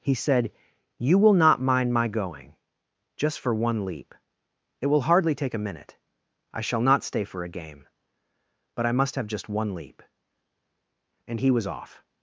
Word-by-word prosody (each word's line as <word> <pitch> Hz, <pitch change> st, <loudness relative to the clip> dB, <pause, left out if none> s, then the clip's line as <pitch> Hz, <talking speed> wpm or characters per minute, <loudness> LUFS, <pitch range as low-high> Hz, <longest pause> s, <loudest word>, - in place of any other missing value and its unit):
He 140 Hz, -, +1 dB
said 125 Hz, -3 st, +1 dB, 0.5 s
"You 145 Hz, +10 st, +3 dB
will 210 Hz, +1 st, +7 dB
not 160 Hz, -8 st, +6 dB
mind 130 Hz, -1 st, +2 dB
my 120 Hz, 0 st, +2 dB
going, 90 Hz, -, -6 dB, 0.6 s
just 150 Hz, 0 st, -2 dB
for 120 Hz, -, -1 dB
one 115 Hz, -2 st, -1 dB
leap. 85 Hz, -7 st, -9 dB, 0.7 s
It 140 Hz, -, 0 dB
will 150 Hz, +1 st, +3 dB
hardly 165 Hz, +1 st, +3 dB
take 135 Hz, -1 st, -4 dB
a 115 Hz, -, -3 dB
minute. 100 Hz, -8 st, -9 dB, 0.5 s
I 115 Hz, -, -6 dB
shall 115 Hz, 0 st, -1 dB
not 135 Hz, +3 st, +4 dB
stay -, -, -3 dB
for 95 Hz, -3 st, -8 dB
a 90 Hz, -, -8 dB
game. 80 Hz, -5 st, -12 dB, 0.9 s
But 120 Hz, -, -2 dB
I 120 Hz, -, +1 dB
must 135 Hz, +3 st, 0 dB
have 135 Hz, -6 st, -3 dB
just 105 Hz, -2 st, -7 dB
one 105 Hz, -1 st, -3 dB
leap." 85 Hz, -, -12 dB, 1.3 s
And 115 Hz, -1 st, -5 dB
he 135 Hz, +3 st, +2 dB
was 115 Hz, -5 st, +1 dB
off. -, -, -10 dB
120 Hz, 175 wpm, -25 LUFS, 105-135 Hz, 1.3 s, will